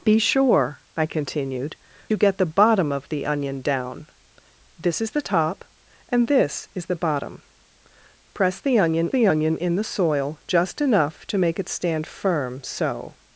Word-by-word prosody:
"Be 215 -1 +5
sure," 220 - +3 0.2
I 160 - +2
continued, 145 -2 -4 0.3
"you 215 - +2
get 200 -2 +3
the 185 - +4
bottom 190 -2 +4
of 140 0 -5
the 150 -3 -4
onion 140 -2 -2
down. 130 +1 -3 0.7
This 175 +4 -1
is 225 -1 -2
the 295 - -1
top, 170 - -1 0.4
and 240 -2 +3
this 260 - +1
is 180 -3 -5
the 180 - -2
bottom. 155 -4 -3 0.9
Press 185 -1 0
the 260 -5 +3
onion 165 -2 +2
the 245 -5 +3
onion 155 -4 +2
in 175 +1 -1
the 210 - 0
soil 150 -7 -1
just 180 - +1
enough 200 - +1
to 200 - -2
make 170 -2 +1
it 190 - -4
stand 160 -3 -2
firm, 140 -9 -3
so. - - -4
165 Hz, 165 wpm, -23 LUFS, 145-200 Hz, 0.9 s, Be